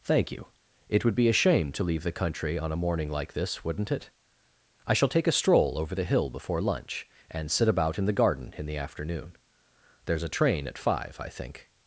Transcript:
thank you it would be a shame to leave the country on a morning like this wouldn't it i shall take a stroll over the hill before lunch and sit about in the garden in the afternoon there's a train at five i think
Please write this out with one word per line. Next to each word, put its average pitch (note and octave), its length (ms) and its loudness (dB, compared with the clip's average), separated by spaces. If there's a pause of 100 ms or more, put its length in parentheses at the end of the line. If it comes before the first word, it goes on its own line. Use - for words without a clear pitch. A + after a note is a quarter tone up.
thank D3 280 2
you - 160 -10 (420)
it G#2 160 2
would A2+ 120 4
be A#2+ 120 4
a A2+ 60 4
shame G2+ 400 4
to G2 100 -2
leave E2 200 0
the E2+ 80 -2
country D#2+ 460 -2
on D#2 140 -2
a D#2+ 40 -2
morning E2+ 340 -2
like D2 240 -4
this - 300 -4
wouldn't G2 280 -2
it - 180 -4 (760)
i A2+ 60 4
shall C#3 140 4
take E3 200 2
a - 40 2
stroll D#2 460 4
over D#2+ 160 -4
the F2+ 120 -2
hill F2 260 2
before E2 320 -4
lunch - 460 -4 (220)
and D#2 220 -4
sit A2+ 160 4
about E2 300 2
in G2 80 0
the G#2 60 2
garden F2+ 460 0
in D2+ 80 -6
the D2+ 120 -4
afternoon D#2 580 -6 (720)
there's E2 180 0
a E2 60 -4
train F2+ 360 0
at - 120 -8
five - 420 -2
i - 80 -8
think - 420 -12 (160)